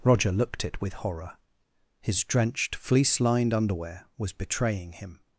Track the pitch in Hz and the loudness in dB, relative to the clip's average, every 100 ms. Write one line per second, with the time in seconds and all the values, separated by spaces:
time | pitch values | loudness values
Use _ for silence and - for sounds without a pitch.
0 | 127 120 101 95 123 - 80 - 98 - | 6 4 4 0 -2 -2 -6 -4 -6 -4
1 | 104 82 82 - _ _ _ _ _ _ | -6 -6 -12 -18 _ _ _ _ _ _
2 | - 95 - 127 113 - - - - 131 | -4 -2 0 2 2 0 -6 -6 2 2
3 | 139 - 120 120 117 110 110 87 85 92 | 4 2 2 4 2 2 0 0 -6 -10
4 | - - 104 - 95 - 120 101 87 - | -16 -8 -8 -6 -6 -2 0 -2 -8 -14
5 | 95 80 _ | -14 -16 _